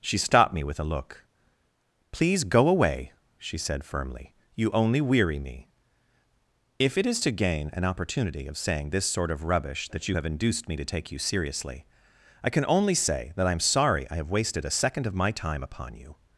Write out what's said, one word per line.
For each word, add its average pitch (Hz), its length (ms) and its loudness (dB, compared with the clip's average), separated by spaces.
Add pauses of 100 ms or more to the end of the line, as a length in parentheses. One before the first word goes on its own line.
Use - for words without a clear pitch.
She - 140 0
stopped - 340 6
me 80 120 -2
with 71 160 -4
a 78 100 -2
look. - 360 -6 (840)
"Please 180 320 0
go 117 240 6
away," 92 440 2 (260)
she - 200 -10
said 71 260 -4
firmly. 65 500 -8 (220)
"You 110 160 2
only 113 280 4
weary 117 400 2
me! 65 300 -12 (1080)
If 135 180 2
it 196 80 2
is 240 140 0
to 151 120 0
gain 85 420 0
an 90 120 -2
opportunity 90 640 -4
of 76 100 -10
saying 76 320 -2
this 95 160 0
sort 87 240 0
of 78 140 -4
rubbish 80 460 -2
that - 180 -6
you 95 100 0
have 80 100 0
induced 90 440 0
me 80 80 -2
to 71 80 -6
take - 260 -6
you 69 80 -8
seriously, 71 680 -4 (600)
I 135 40 0
can 151 200 2
only 190 260 4
say 69 400 -2
that 92 120 2
I 90 40 4
am 82 80 2
sorry 113 500 2
I 78 60 -6
have 78 160 -4
wasted 101 340 0
a - 140 -2
second 127 260 0
of 98 100 -4
my 95 180 2
time 73 320 -4
upon 60 300 -12
you!" - 200 -18 (240)